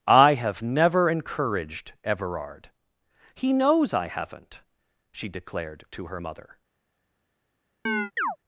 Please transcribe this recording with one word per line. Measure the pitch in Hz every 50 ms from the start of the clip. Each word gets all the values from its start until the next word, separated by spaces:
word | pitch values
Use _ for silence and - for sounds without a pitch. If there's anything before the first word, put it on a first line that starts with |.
| _
"I | - 117 127 139 151 147
have | 120 120 110 95 -
never | 110 117 127 147 165 170 165 185 180 160
encouraged | 165 165 - - - - 143 120 104 92 80 78 78 - - - - _ -
Everard. | 107 104 90 98 90 87 80 73 71 69 - - - _ _ _ _ _ _ _ _ _ _ _ - _
He | - - 262 269
knows | 262 262 277 320 330 302 214 -
I | 95 87
haven't," | 82 - 90 80 - - 73 76 _ - - _ _ _ _ _ _ _ _ _ _
she | _ - - 104
declared | 85 92 - - - 90 82 78 78 76 - _
to | - - 92 80
her | 92
mother. | 87 85 80 73 - - - - _ _ _ _ _ _ _ _ _ _ _ _ _ _ _ _ _ _ _ _ _ _ _ _ _ _ 226 226 220 214 208 _ 1047 1077 932 698 _ _